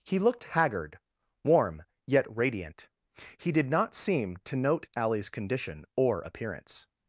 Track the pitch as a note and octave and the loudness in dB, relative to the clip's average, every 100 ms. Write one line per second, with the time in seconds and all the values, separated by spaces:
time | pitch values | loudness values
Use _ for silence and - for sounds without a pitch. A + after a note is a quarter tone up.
0 | - F#3+ G#3+ B3 - E3 D#3+ G2 D#2 - | -2 2 2 0 -2 2 2 0 -8 -14
1 | _ _ _ _ C3+ D#3+ G#2 D#2 - _ | _ _ _ _ 4 4 4 -4 -18 _
2 | - C3+ - A2 B2+ G#2+ D#2+ - - _ | 2 2 2 0 0 0 -8 -14 -20 _
3 | _ - - - F3 D#3 C3+ D#3+ - - | _ -20 -20 -6 0 0 2 0 0 -2
4 | - E3+ G2+ F2+ - C3+ C3+ D#3+ - A#2+ | 0 0 -2 -8 -6 0 2 0 -2 -2
5 | A2+ A2 G2+ - G2+ B2+ - D2+ D#2+ - | 0 0 -2 -8 -4 -4 -4 -12 -6 2
6 | C3 F#2+ F2+ - A2+ E2+ - - - _ | 2 2 -6 -8 -8 -8 -10 -16 -16 _